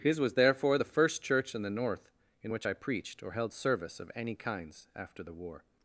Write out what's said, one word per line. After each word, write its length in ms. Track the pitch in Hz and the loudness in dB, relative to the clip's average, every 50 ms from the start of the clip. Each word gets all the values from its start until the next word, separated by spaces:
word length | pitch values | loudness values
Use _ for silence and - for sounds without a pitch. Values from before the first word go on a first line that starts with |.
His 180 | - 143 160 156 | 4 2 4 4
was 140 | 139 117 - | 2 2 6
therefore 440 | 131 127 131 135 - - 139 139 | 6 6 6 6 4 2 4 4
the 80 | 139 120 | 4 2
first 380 | - - 147 160 156 - - | 2 4 4 4 4 2 -4
church 320 | - - 139 131 127 - - | 0 2 2 2 2 0 -6
in 80 | 110 | -6
the 80 | 104 101 | -4 -4
North 400 | 101 113 127 117 98 - _ - _ _ _ _ _ _ | -2 -2 -2 -2 -2 -4 _ -20 _ _ _ _ _ _
in 120 | - 110 | -8 -6
which 160 | 110 107 - | -6 -4 -2
I 80 | 107 98 | -4 -4
preached 480 | - - - 127 92 - - - - | -4 -4 -4 -4 -4 -4 -8 -14 -10
or 100 | - 95 | -12 -8
held 220 | 90 113 117 110 - | -4 -4 -4 -4 -6
service 440 | - - 135 127 92 82 - - | -2 0 0 0 0 -2 -10 -10
of 140 | - 87 - - | -12 -14 -12 -8
any 220 | 120 117 117 110 | -6 -6 -6 -6
kinds 520 | - - 120 110 92 82 78 - - - _ _ | -4 -4 -6 -4 -4 -8 -12 -16 -20 -20 _ _
after 300 | - 95 - _ - 87 | -12 -12 -12 _ -14 -12
the 80 | 82 | -12
war. 320 | 82 82 87 85 78 69 _ _ _ _ | -12 -12 -12 -12 -12 -14 _ _ _ _